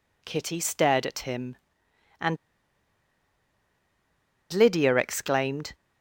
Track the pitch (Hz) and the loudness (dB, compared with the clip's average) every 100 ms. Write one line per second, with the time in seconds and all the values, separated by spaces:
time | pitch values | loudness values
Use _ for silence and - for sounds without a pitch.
0 | _ _ - 156 - 170 - - 147 131 | _ _ -8 -8 -6 -6 -6 0 2 2
1 | 131 - - 123 123 127 _ _ _ _ | -2 -8 -8 -8 -10 -14 _ _ _ _
2 | _ _ 165 160 _ _ _ _ _ _ | _ _ -6 -6 _ _ _ _ _ _
3 | _ _ _ _ _ _ _ _ _ _ | _ _ _ _ _ _ _ _ _ _
4 | _ _ _ _ _ 180 226 175 135 127 | _ _ _ _ _ 4 4 6 4 4
5 | - - - 135 135 143 151 - _ _ | 0 -6 -2 -2 -2 -6 -10 -16 _ _